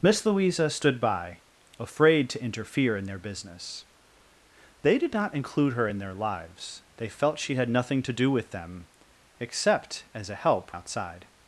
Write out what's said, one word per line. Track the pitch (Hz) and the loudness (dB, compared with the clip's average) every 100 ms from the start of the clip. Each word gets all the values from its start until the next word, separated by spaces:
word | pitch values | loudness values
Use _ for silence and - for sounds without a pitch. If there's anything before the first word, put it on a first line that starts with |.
Miss | 190 220 | 6 4
Louisa | 220 196 190 170 156 | 2 4 2 2 0
stood | - 147 127 | 2 2 2
by, | 113 95 87 90 _ _ _ - | 0 0 -6 -14 _ _ _ -12
afraid | 117 - 156 160 127 | -12 4 6 6 2
to | - | -4
interfere | 120 113 104 - 131 101 | -6 -8 -4 0 2 0
in | |
their | 98 95 | -4 -8
business. | 101 98 98 85 - - - _ _ _ _ _ _ - - _ | -10 -10 -12 -16 -14 -14 -18 _ _ _ _ _ _ -20 -20 _
They | 143 240 | 4 4
did | 339 | 2
not | 214 202 | -2 -2
include | 147 127 - 143 | -4 -2 0 2
her | 123 110 | 2 0
in | 101 | -2
their | 98 | -8
lives, | 95 107 92 82 87 - - _ - | -4 -4 -4 -10 -16 -16 -16 _ -10
they | 113 | -10
felt | - 147 156 | 0 0 0
she | - 131 | -4 0
had | 123 | 2
nothing | 123 123 135 | 0 2 -2
to | 127 | -2
do | 120 131 | 0 2
with | 131 - | 2 -2
them, | 95 85 90 85 _ _ _ _ _ | -12 -12 -14 -16 _ _ _ _ _
except | 120 - 202 190 - - - | -10 0 2 2 -2 -16 -12
as | 117 98 | -10 -10
a | 101 | 0
help | 165 104 - | 2 2 -2
outside. | 87 - 113 90 87 - _ | -14 -8 -6 -6 -10 -20 _